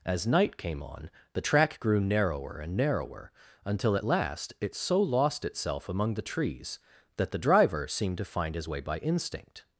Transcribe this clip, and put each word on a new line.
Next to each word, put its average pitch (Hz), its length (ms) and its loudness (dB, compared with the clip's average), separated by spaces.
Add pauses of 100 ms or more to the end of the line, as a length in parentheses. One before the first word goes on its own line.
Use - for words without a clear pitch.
As 90 220 -2
night 165 320 2
came 78 240 -6
on, 76 300 -12 (220)
the 92 80 -2
track 151 380 4
grew 107 220 4
narrower 98 560 0
and 82 180 -4
narrower, 98 560 -2 (340)
until 104 300 2
at 98 120 0
last 110 580 -2
it 101 140 -4
so 185 260 2
lost 143 420 2
itself - 460 -4
among 104 240 0
the 104 140 -4
trees, 85 520 -4 (380)
that 95 140 0
the 92 80 -4
driver 120 480 4
seemed 92 320 -2
to 101 60 -4
find 82 280 -4
his 80 160 -4
way 71 140 -4
by 76 160 -4
instinct. - 680 -4 (140)